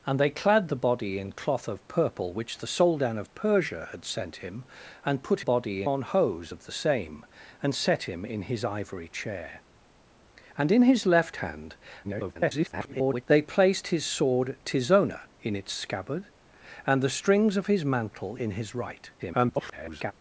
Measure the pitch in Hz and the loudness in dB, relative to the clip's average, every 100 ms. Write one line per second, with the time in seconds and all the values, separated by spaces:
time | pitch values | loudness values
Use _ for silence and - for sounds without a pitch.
0 | - 135 143 - 202 220 175 131 127 123 | -2 2 0 2 4 4 2 0 0 0
1 | 104 98 98 - - 131 - 98 - - | -2 -4 -6 -6 -2 -2 -4 -10 -4 0
2 | 151 - 90 95 117 - 117 - 175 156 | 0 -2 -6 -4 -8 -8 -8 4 4 4
3 | 127 110 101 - 214 208 151 85 - 92 | 0 -2 -8 -4 2 2 2 -6 -10 -12
4 | - - 92 - 95 107 127 - - - | -8 -6 -8 -10 -10 -10 -14 -20 -20 -8
5 | - 135 - 202 - 123 117 95 117 139 | -2 -2 0 0 2 0 0 -2 -2 -2
6 | 120 190 147 85 85 - - - 160 131 | 0 2 2 0 -8 -14 -12 -4 0 0
7 | 80 76 - - - - 143 135 - 160 | -2 -12 -18 -20 -20 -6 -4 0 0 0
8 | - 87 101 107 92 117 107 104 98 92 | -2 -8 -6 -6 -4 -4 -2 -4 -6 -10
9 | 82 - 117 95 76 - _ _ _ _ | -10 -10 -8 -8 -10 -16 _ _ _ _
10 | _ _ _ - - - 147 233 247 247 | _ _ _ -20 -14 -2 4 8 8 6
11 | 190 170 165 - 85 76 80 - - - | 6 4 4 -6 -8 -8 -14 -16 -20 -12
12 | 101 101 92 87 160 139 175 - - 131 | -8 -6 -6 -2 -2 0 -4 -4 -8 -2
13 | 135 123 - 151 151 - 190 190 - 165 | 0 -2 4 4 4 4 4 4 -2 -2
14 | - - 139 127 127 - - 139 123 196 | -2 0 2 2 0 -6 -4 -2 4 4
15 | 143 80 - _ 117 101 - - - 98 | 4 -2 -16 _ -6 -4 -6 -10 -6 -8
16 | 95 156 202 _ _ - - - - 135 | -6 -8 -8 _ _ -20 -20 -8 0 2
17 | 131 - - 202 220 196 185 202 143 127 | 2 0 4 4 4 2 2 2 2 0
18 | 110 - 98 127 113 95 107 120 101 - | -2 -6 -8 -4 -4 -4 -6 -6 -8 -10
19 | - _ 104 131 123 - - - 85 78 | -18 _ -2 2 2 0 -6 -12 -12 -8
20 | 104 - | -8 -6